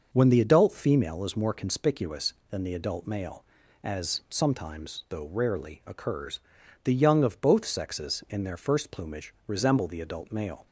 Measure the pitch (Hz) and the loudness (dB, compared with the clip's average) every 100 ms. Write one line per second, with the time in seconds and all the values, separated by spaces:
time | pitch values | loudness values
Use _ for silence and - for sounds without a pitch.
0 | _ 127 131 123 107 156 202 - 147 143 | _ 6 6 6 8 6 6 2 2 4
1 | 82 80 98 110 110 - 95 - 151 - | 2 -4 -6 -2 -2 -2 -4 0 -2 -2
2 | 87 73 - - _ 98 92 87 104 87 | -8 -4 -8 -8 _ -6 -4 -4 -4 -6
3 | - 107 87 - _ _ _ _ - 98 | -6 -6 -6 -10 _ _ _ _ -6 -4
4 | 85 - _ - 151 131 78 78 78 - | -4 -6 _ 0 0 0 -8 -10 -12 -14
5 | _ 82 73 98 120 92 78 78 - 95 | _ -10 -8 -2 -2 -2 -6 -16 -16 -10
6 | - 80 71 - _ _ - _ - 127 | -8 -6 -10 -14 _ _ -20 _ -2 4
7 | 151 156 127 - 131 220 - - 78 - | 6 6 2 2 4 4 2 -4 -4 -8
8 | 73 - - 104 95 85 - 147 - - | -6 -8 -6 -6 -6 -6 -2 -2 -2 -10
9 | 80 78 - _ - 98 127 135 87 82 | -10 -10 -14 _ -8 0 2 2 0 -8
10 | 82 85 - 107 101 76 _ | -8 -10 -8 -6 -6 -8 _